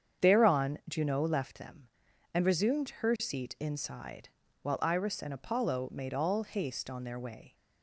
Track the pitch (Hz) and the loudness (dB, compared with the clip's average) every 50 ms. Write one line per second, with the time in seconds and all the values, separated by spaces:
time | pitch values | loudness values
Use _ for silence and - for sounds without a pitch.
0 | _ _ _ _ - 180 196 220 240 196 156 139 135 139 147 - _ - - 156 | _ _ _ _ 6 6 8 8 8 6 6 4 2 0 -2 -6 _ -6 -2 -2
1 | 151 147 135 139 156 165 160 139 131 - - - - 135 - 143 135 _ _ _ | 0 0 2 0 0 0 0 -2 -2 -4 -10 -16 -16 -14 -16 -20 -20 _ _ _
2 | _ _ _ _ _ _ - 175 180 185 180 156 196 226 277 302 285 - - - | _ _ _ _ _ _ 0 2 4 4 4 4 4 2 2 2 -2 -4 -6 -2
3 | - 226 240 - - - - 135 127 123 - _ 147 151 147 143 - - 127 127 | 0 0 2 0 -2 -4 -4 -4 -4 -6 -6 _ -4 -4 -4 -4 -6 -8 -8 -10
4 | 139 131 - - - - _ _ _ _ _ _ _ 143 143 - - 160 170 180 | -10 -10 -12 -12 -16 -20 _ _ _ _ _ _ _ -2 0 0 0 0 0 0
5 | 190 208 - - - 147 139 131 - - 226 254 247 170 131 127 131 - - 143 | 0 -2 -4 -4 -6 -8 -8 -8 -6 -4 -2 0 0 0 0 0 -2 -4 -6 -6
6 | 131 131 123 135 156 175 196 220 214 - - 214 165 131 - - - - 131 127 | -6 -4 -2 0 0 0 0 0 -2 -4 -4 -4 -4 -2 -4 -6 -8 -8 -8 -8
7 | 127 123 120 123 123 120 110 117 117 127 _ _ _ _ _ _ | -6 -6 -6 -6 -6 -8 -10 -12 -18 -20 _ _ _ _ _ _